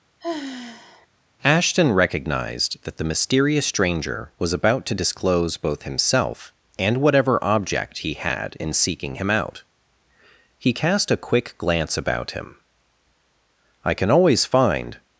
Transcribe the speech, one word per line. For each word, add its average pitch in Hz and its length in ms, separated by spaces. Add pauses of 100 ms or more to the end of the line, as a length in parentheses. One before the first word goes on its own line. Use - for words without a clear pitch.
(1400)
Ashton 156 480
recognized 67 880
that - 160
the 78 60
mysterious 139 600
stranger 85 760
was 85 140
about 110 340
to 117 80
disclose 90 640
both 76 280
himself 71 680 (260)
and 120 200
whatever 135 440
object 87 560
he 76 140
had 57 440
in 78 180
seeking 76 400
him 98 160
out. 98 320 (960)
He 123 160
cast 190 360
a 117 60
quick - 400
glance 85 400
about 64 360
him. - 240 (1300)
"I 82 120
can 92 160
always 160 340
find 73 560 (180)